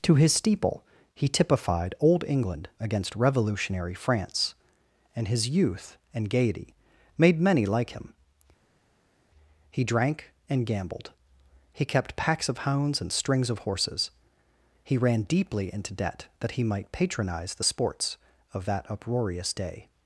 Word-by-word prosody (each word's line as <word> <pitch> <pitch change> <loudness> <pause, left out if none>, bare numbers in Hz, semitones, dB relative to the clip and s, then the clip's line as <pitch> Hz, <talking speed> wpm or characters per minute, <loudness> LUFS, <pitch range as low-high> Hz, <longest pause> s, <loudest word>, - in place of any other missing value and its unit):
To 170 - +7
his 155 +2 +8
steeple 210 -3 +2 0.3
he 145 - 0
typified 120 - +2
old 165 +3 +6
England 125 - -2
against 105 -3 -3
revolutionary 105 -7 +1
France; 110 -1 0 0.6
and 115 -2 -3
his 115 +1 +1
youth 175 +6 0 0.2
and 110 -3 -4
gaiety 125 -2 0 0.5
made 165 0 +8
many 170 - +4
like 115 +4 0
him. - - -14 1.6
He 130 - 0
drank 125 +6 0 0.2
and 130 -4 +1
gambled; 100 -6 -5 0.6
he - - -1
kept - - 0
packs 160 0 +1
of 135 -2 -3
hounds 140 +1 0
and - - -6
strings 130 -2 +2
of 115 -4 -2
horses; 95 -2 -1 0.7
he 135 - 0
ran 120 -3 +3
deeply 105 - -1
into 100 -1 -7
debt - - -5
that - - -4
he 125 - -1
might 100 -3 -3
patronize 100 - -2
the - - -2
sports - - +1 0.3
of 95 -1 -7
that 100 -2 -2
uproarious 105 -4 -2
day. - - -8
120 Hz, 140 wpm, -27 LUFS, 100-140 Hz, 1.6 s, his